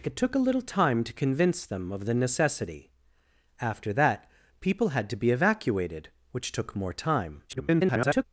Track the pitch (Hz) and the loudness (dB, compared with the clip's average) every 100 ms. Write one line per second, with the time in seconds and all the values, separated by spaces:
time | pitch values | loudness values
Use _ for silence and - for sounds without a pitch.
0 | 151 - 254 269 254 262 - 196 165 117 | -6 -2 0 2 2 0 -2 2 4 4
1 | 117 - 135 135 180 165 - 98 90 98 | 0 -2 -2 2 2 2 -6 -6 -6 -4
2 | 104 120 127 - 151 - 90 76 - _ | 0 0 0 2 0 0 -8 -8 -16 _
3 | _ _ _ _ _ _ 120 104 107 104 | _ _ _ _ _ _ -6 -4 -4 2
4 | 147 104 - _ _ _ 185 202 226 131 | 2 2 -8 _ _ _ -4 0 0 0
5 | 101 104 117 123 190 214 - 98 87 80 | -2 0 2 4 2 2 0 0 -2 -6
6 | - _ _ - - - 110 104 92 - | -14 _ _ -8 -6 -6 -4 -4 -4 -4
7 | 160 143 82 73 _ 127 139 165 185 113 | -2 0 -2 -10 _ -8 0 2 4 2
8 | 131 196 - | 2 2 0